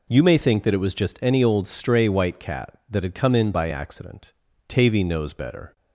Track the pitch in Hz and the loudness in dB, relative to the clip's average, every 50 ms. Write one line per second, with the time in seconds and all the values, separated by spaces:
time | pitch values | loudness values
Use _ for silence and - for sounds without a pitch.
0 | _ _ 117 131 165 180 170 147 - 127 110 104 - 113 101 95 92 98 - - | _ _ 2 4 6 6 4 4 4 2 0 2 2 0 0 0 -2 -2 -2 -2
1 | 101 90 - - 127 127 131 131 123 117 107 104 92 - - - - - 120 117 | -4 -4 -4 -4 -2 0 2 2 2 2 2 0 -2 -4 -10 -8 -2 0 2 2
2 | 113 107 95 98 92 90 - - - - 78 65 55 - _ _ _ _ 107 101 | 2 2 2 0 0 -2 -4 -8 -10 -10 -10 -10 -10 -14 _ _ _ _ -6 -4
3 | 87 92 90 - - 131 123 117 110 107 95 87 82 82 73 69 73 - - - | -4 -6 -4 -2 0 2 2 2 2 2 0 -2 -2 -2 -4 -8 -10 -12 -14 -18
4 | - - - - - - _ _ _ _ _ _ _ - - 127 123 120 110 104 | -16 -18 -18 -20 -20 -20 _ _ _ _ _ _ _ -4 0 2 4 4 4 2
5 | 92 87 85 80 76 73 - - 69 60 - - - - _ _ _ _ | 0 0 -2 -4 -4 -8 -10 -10 -12 -12 -12 -14 -18 -20 _ _ _ _